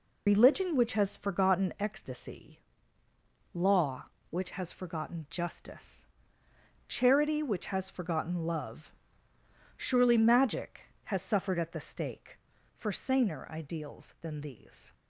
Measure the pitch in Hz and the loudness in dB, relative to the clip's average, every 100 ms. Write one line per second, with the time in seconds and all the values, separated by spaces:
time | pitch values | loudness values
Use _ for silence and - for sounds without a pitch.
0 | _ _ 202 208 247 285 370 285 233 220 | _ _ 2 6 6 6 0 2 2 2
1 | 196 - 202 180 190 180 190 - 208 - | 0 0 -4 0 2 2 0 -2 -6 -4
2 | - 123 - - - 156 _ _ _ _ | -10 -10 -10 -12 -16 -20 _ _ _ _
3 | _ _ _ _ _ 175 185 196 147 131 | _ _ _ _ _ 0 4 4 2 -2
4 | - _ _ 175 185 - 175 - 175 160 | -12 _ _ -4 -4 -6 -8 -6 -6 -6
5 | 151 165 151 - 175 - - - - - | -6 -8 -6 -4 -4 -6 -12 -14 -16 -18
6 | - _ _ _ _ _ _ _ _ - | -20 _ _ _ _ _ _ _ _ 2
7 | 247 277 294 302 294 185 - 196 - - | 4 6 4 0 0 -2 -2 -4 -4 -8
8 | 165 160 135 175 160 165 117 127 - _ | -2 -2 -2 -2 -2 -2 -4 -12 -18 _
9 | _ _ _ _ _ _ - - - 254 | _ _ _ _ _ _ -20 -10 0 4
10 | 247 233 220 240 262 147 - - - _ | 6 6 6 6 4 0 -6 -16 -20 _
11 | - 190 - 196 - 175 165 160 - - | -4 -4 0 0 2 -2 -2 -6 -8 -4
12 | 143 - - - _ _ _ _ 214 - | -4 -6 -16 -20 _ _ _ _ -4 -4
13 | - 269 220 156 - 156 147 160 147 92 | 0 2 2 -2 -8 -10 -6 -6 -6 -12
14 | - - 165 151 143 123 - - - _ | -16 -10 -8 -6 -8 -12 -16 -16 -16 _